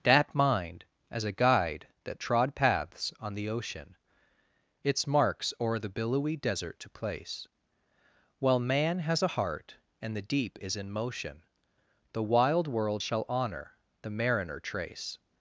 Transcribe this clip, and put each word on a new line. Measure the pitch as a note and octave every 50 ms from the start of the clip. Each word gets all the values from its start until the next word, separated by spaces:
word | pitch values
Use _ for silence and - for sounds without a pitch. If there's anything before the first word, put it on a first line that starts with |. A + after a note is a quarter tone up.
| _
That | B2 B2+ D3 D3 - -
mind, | C#3+ C#3 C#3 B2 G2 F2 E2 E2+ F2 - _ _ _ _ _
as | A2 A#2 G#2+
a | G#2+
guide | G2 - B2 B2+ C3 G#2+ F2 E2 D2+ D#2 - _ _ _ _
that | - F#2 -
trod | - - B2 A#2 B2+ C#3+ -
paths | - C#3 B2+ G2+ D#2+ D2+ - - - - - - _
on | A2+ G#2 G2+
the | G#2 G#2 G#2+
ocean | A2 A#2 G#2+ - - D#2+ D2 - - _ _ _ _ _ _ _ _ _ _ _ _ _ _ _ _ _ -
Its | C#3+ C#3 - -
marks | C#3+ C#3+ D3 B2+ G2+ E2+ _ - - - _
o'er | A#2+ A2+ A2+
the | A2+ G#2+ G2+
billowy | G2+ A2+ A2+ A2+ B2+ C#3 C#3+ D3+ D#3+
desert | C#3+ - A#2+ G2 - F2+ E2 - _
to | - -
place, | _ - A#2 G#2 F2 - D#2+ - - - - _ _ _ _ _ _ _ _ _ _ _ _ _ _ _ _ _ _ _
While | C3+ C3 B2+ B2
man | A#2+ B2 C3+ C#3+ D3+ E3 F3 F#3
has | D3+ D#3+ E3 D#3
a | F#3
heart, | F3+ - - G2+ F2 D#2 D#2 - - - _ _ _ _ _
and | - A2 A2
the | G#2+
deep | G2 - C#3 C#3+ B2 F#2+ _ -
is | - F#2+ F#2
in | G#2 G2 G2
motion, | G2+ G#2+ A#2 B2 A#2 - - D#2 C#2+ D#2+ _ _ _ _ _ _ _ _ _ _ _ _ _ _ -
The | A2+ A2
wild | G#2 A#2+ A#2 B2 C#3 D#3+ F3 E3+
world | D3 A#2+ A2+ G#2+ G#2+ G#2+ G#2
shall | - - A#2+ A2 -
honor, | - B2 B2+ B2+ A2+ F2 C#2 - - _ _ _ _ _ _ -
the | A2
mariner | G#2+ G#2+ A#2 B2 A#2+ G#2+ F#2 E2 D2 C#2
trace. | - - - G2 E2+ - - - - - - - _ _ _ _